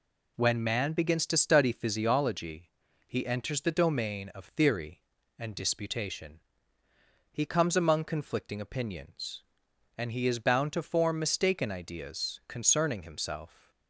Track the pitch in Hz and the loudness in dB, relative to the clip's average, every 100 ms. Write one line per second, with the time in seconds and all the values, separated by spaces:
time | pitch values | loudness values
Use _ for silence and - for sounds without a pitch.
0 | _ _ _ - 120 120 113 117 143 160 | _ _ _ 0 2 2 0 0 0 0
1 | 165 165 - 160 - 156 131 - 113 104 | 2 0 0 0 6 6 6 0 -2 0
2 | 110 131 139 98 85 78 - _ _ _ | 2 2 2 -2 -8 -10 -16 _ _ _
3 | _ 123 120 123 - 147 170 160 170 139 | _ -4 -2 -4 -2 -2 0 2 2 2
4 | 110 101 98 95 - - 151 98 76 - | -2 -4 -8 -12 -12 2 4 4 -6 -14
5 | _ _ _ - 113 101 113 - 101 120 | _ _ _ -10 -8 -4 -4 -4 -6 -6
6 | 101 - 76 80 _ _ _ _ _ _ | -6 -8 -12 -18 _ _ _ _ _ _
7 | _ _ _ - 151 175 170 180 165 156 | _ _ _ -6 -2 2 4 4 4 2
8 | 156 156 - 110 - 104 104 131 113 87 | 0 -6 -2 -6 -4 -8 -6 -4 -4 -6
9 | 76 - - - _ _ _ _ _ - | -12 -12 -12 -12 _ _ _ _ _ -8
10 | 120 120 123 120 127 123 147 175 - 165 | -6 0 0 2 2 2 2 -4 0 0
11 | 165 160 160 - 190 185 117 92 87 85 | 2 0 -2 2 0 2 -2 -4 -8 -8
12 | 71 - - - - 120 - 151 160 107 | -8 -6 -8 -8 -12 0 2 4 2 -2
13 | 85 76 - 78 78 _ _ _ | -8 -10 -6 -6 -8 _ _ _